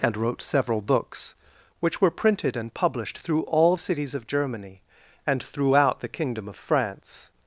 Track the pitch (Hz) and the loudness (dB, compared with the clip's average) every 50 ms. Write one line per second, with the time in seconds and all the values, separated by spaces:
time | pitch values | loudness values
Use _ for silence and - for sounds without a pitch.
0 | - 120 104 107 113 117 - - - - - 143 127 - 113 107 101 107 139 120 | 2 0 0 0 -2 -2 -2 -4 -6 -2 0 0 0 0 -2 -2 0 2 0 0
1 | - _ - - - - - _ _ _ _ _ _ _ _ _ - 165 - - | 0 _ -12 -12 -12 -12 -14 _ _ _ _ _ _ _ _ _ -4 -2 0 2
2 | 202 170 - - - 214 208 - - 139 - 123 113 113 _ - 185 160 120 123 | 2 2 2 2 2 2 2 2 -2 -2 -2 -2 -8 -6 _ 0 0 0 0 -2
3 | 107 - - - - - 160 156 - - - 156 165 170 180 175 - - 170 143 | -6 -6 -8 -10 -4 -2 0 0 0 2 2 4 4 4 4 0 -2 -4 -2 -2
4 | 147 131 131 135 113 - 147 143 143 135 120 107 101 98 95 95 _ _ _ _ | -2 -4 -6 -8 -6 -2 -2 -2 0 -2 -4 -6 -8 -12 -16 -18 _ _ _ _
5 | - _ _ _ _ - 139 127 - - - 143 143 135 131 143 143 131 - - | -20 _ _ _ _ -2 -2 -2 -2 -8 -4 0 2 4 6 6 6 4 0 -2
6 | - 117 - - 160 131 120 110 98 101 98 - - - 156 139 117 101 98 - | -8 -10 -4 -4 -4 -2 -2 -4 -6 -8 -12 -14 -2 0 2 2 2 0 -4 -8
7 | _ - - - - _ _ _ _ | _ -18 -18 -18 -18 _ _ _ _